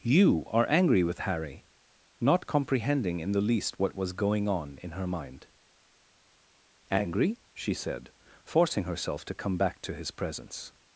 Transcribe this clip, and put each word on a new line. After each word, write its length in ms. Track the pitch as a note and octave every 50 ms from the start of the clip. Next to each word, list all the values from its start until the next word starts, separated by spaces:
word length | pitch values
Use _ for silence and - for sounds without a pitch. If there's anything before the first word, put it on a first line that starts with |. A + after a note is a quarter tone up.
| -
"You 420 | A2+ C3 F3+ G3+ E3 G2 D#2+ C#2+
are 200 | - - A#2 A#2+
angry 360 | - D3 F3 F#3 D#3+ A#2+ F#2+ F2
with 180 | E2 F2 -
Harry, 460 | - G2 F2+ E2 D#2+ C#2+ C2+ - _ _ _ _ _ _ _ _ _ _ _ _
not 280 | A#2 C3 E3 F3+ -
comprehending 720 | - - D3 C#3 - C#3 A#2+ G2+ C3+ D3 C#3+ G#2+ F2+ F2 E2+
in 140 | D#2+ F#2+
the 100 | G2+ G2+
least 360 | G2+ A2 A#2+ G#2 - - - -
what 160 | G2 F2+ -
was 180 | F#2+ F#2+ F#2
going 360 | F2+ F2+ G2+ G2+ G#2+ G#2+ G#2 G#2
on 300 | G2 F2 D2+ C#2+ C#2 -
in 120 | - F2
her 140 | D#2+ F#2 F#2
mind. 420 | F2+ F2+ E2+ C#2+ C2 C2 C2 - _ _ _ _ _ _ _ _ _ _ _ _ _ _ _ _ _ _ _ _ _ _ _ _ _ _ _ _ _
"Angry?" 480 | G2 G2 G#2 F2 E2+ G2 C#3 G3 A#3 _ _ _
she 220 | _ - - - F#2
said, 360 | - - - C2+ A#1+ B1+ - _ _ _ - - -
forcing 420 | _ - - D#3+ F3 D#3+ - - F2
herself 400 | F2 F2 D#2+ - - D2+ D2 -
to 80 | - F#2+
come 220 | - - G2 F#2
back 240 | F2 G2 F2+ - _
to 120 | - - D#2+
his 160 | D#2+ E2 -
presence. 640 | - - G2 E2 D#2 - A#1 - - - - - _ _ _ _ _